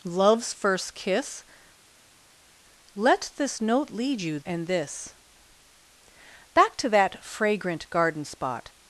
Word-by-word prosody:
"Love's 200 Hz, +6 st, +3 dB
first 190 Hz, -3 st, -1 dB
kiss? 200 Hz, +6 st, -3 dB, 1.5 s
Let 335 Hz, -, +3 dB
this 280 Hz, -6 st, -3 dB
note 245 Hz, +6 st, +1 dB
lead 245 Hz, +1 st, -3 dB
you 155 Hz, -3 st, -4 dB
and 170 Hz, -2 st, -6 dB
this 170 Hz, -6 st, -4 dB, 1.4 s
Back 365 Hz, +5 st, +6 dB
to 270 Hz, -, -1 dB
that 200 Hz, -4 st, +3 dB
fragrant 190 Hz, -6 st, -2 dB
garden 165 Hz, -4 st, +1 dB
spot." -, -, -7 dB
200 Hz, 110 wpm, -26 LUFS, 175-245 Hz, 1.5 s, Back